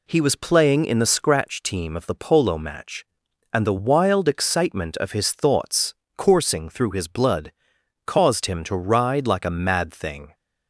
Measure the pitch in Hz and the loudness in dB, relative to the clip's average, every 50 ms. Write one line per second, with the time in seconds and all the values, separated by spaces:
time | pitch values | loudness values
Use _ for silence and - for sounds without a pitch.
0 | _ - - 170 147 143 - _ - - 175 165 156 143 139 147 160 - 117 113 | _ 0 0 0 2 0 -2 _ -2 2 4 4 6 6 4 2 2 0 0 0
1 | 113 - - - - 151 143 139 - _ - - _ - - 90 82 80 78 85 | 2 2 0 0 2 0 0 0 0 _ -10 -10 _ -6 -6 -6 -6 -6 -8 -8
2 | - - 90 _ - - 165 156 131 101 82 78 78 76 73 69 - - - - | -6 -6 -8 _ 0 4 4 4 4 4 0 -2 -6 -10 -10 -12 -16 -14 -16 -16
3 | - _ _ _ _ _ _ _ _ _ - 113 107 107 98 95 101 120 143 160 | -16 _ _ _ _ _ _ _ _ _ -2 0 0 0 0 -2 0 2 2 4
4 | 185 196 202 196 185 147 139 - - - - 170 165 - - 98 85 80 - - | 4 2 2 2 2 0 -2 0 -4 -2 0 0 0 0 -2 -4 -6 -6 -6 -6
5 | - - - 107 95 - - - - 147 127 82 - _ - - - - _ _ | -8 -4 -4 -4 -2 -4 -4 0 0 2 2 2 0 _ -2 -2 -2 -4 _ _
6 | _ _ _ - - 196 190 175 - - - 82 78 82 - - 127 104 87 95 | _ _ _ 0 2 4 4 4 2 -2 -4 -4 -6 -10 -4 -4 -4 -2 -2 -4
7 | 85 - _ 110 123 131 95 78 76 78 _ _ _ _ _ _ _ _ _ _ | -6 -6 _ -2 0 0 0 -2 -4 -12 _ _ _ _ _ _ _ _ _ _
8 | _ - - - 185 147 113 - - - 92 82 82 - 101 90 90 95 110 120 | _ -2 2 4 4 4 2 0 -4 -4 -4 -6 -4 -4 -6 -4 0 2 2 2
9 | 123 123 135 147 135 117 98 92 - 90 85 85 90 92 92 90 85 80 - - | 2 0 -2 -2 0 0 0 0 0 -4 -2 0 0 0 0 0 -2 -4 -8 -10
10 | - 80 71 71 - - _ _ _ _ _ _ _ | -10 -8 -8 -10 -16 -20 _ _ _ _ _ _ _